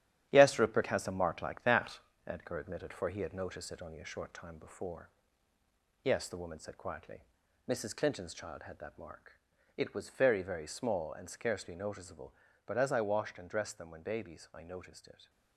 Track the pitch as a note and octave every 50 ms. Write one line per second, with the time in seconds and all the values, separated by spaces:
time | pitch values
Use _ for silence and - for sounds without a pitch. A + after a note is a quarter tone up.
0 | _ _ _ _ _ _ - C#3 C#3 C#3 - - A2+ G#2+ - A#2 G#2 - A2+ G2+
1 | - G2+ F#2+ F#2+ F#2 E2+ D#2+ - - C#2 - - _ A#2+ A#2+ - - - - -
2 | _ _ _ _ _ - E2+ F2 - - F2 D#2 D2+ G2 F#2 E2 F2 D#2 - -
3 | G2 E2+ F#2+ G#2 F#2+ D#2+ - F#2+ F#2+ F2+ - F2 - - - - F2+ E2 D#2+ D2+
4 | F2 - - G2 E2 - - - - E2+ E2 D#2+ D#2+ - - - G#2 F2+ E2 D#2
5 | - - _ _ _ _ _ _ _ _ _ _ _ _ _ _ _ _ _ _
6 | _ - A2+ E2+ - - - F2 F2 E2+ D#2+ D#2 - - - - - F#2 D#2+ D2+
7 | - - G#1 - - _ _ _ _ _ _ _ _ - B2+ - - G#2+ - -
8 | - D3+ B2 - F2+ D#2+ - - - E2+ C#2+ C#2 - - - - D2+ D2 - -
9 | D#2+ D#2+ - - _ - - _ _ _ _ _ _ _ _ - C3+ - - G#2
10 | G2 - - - C3 C3 A2+ F#2+ F2+ F#2+ F#2 E2 D2+ D#2 - - - A#2+ G#2 F2
11 | D#2+ D2+ - - F#2 - - - - A#2+ G#2 F#2 - - F2 E2+ G2+ G#2 G2 G2
12 | F2+ F2 F2 D#2 C2 C2+ _ _ - _ _ _ _ - G2+ A#2 C3+ C3+ C#3+ A#2+
13 | G#2+ G2+ G#2 G#2+ G#2 - - - F2+ F2+ - G#2+ G#2 - - - E2+ E2 D#2+ D#2+
14 | D#2+ F#2+ G#2+ A2+ G2 F2+ D#2 D2 - - - - E2 E2+ F2+ F#2 E2+ - - -
15 | - - - - - _ _ _ _ _ _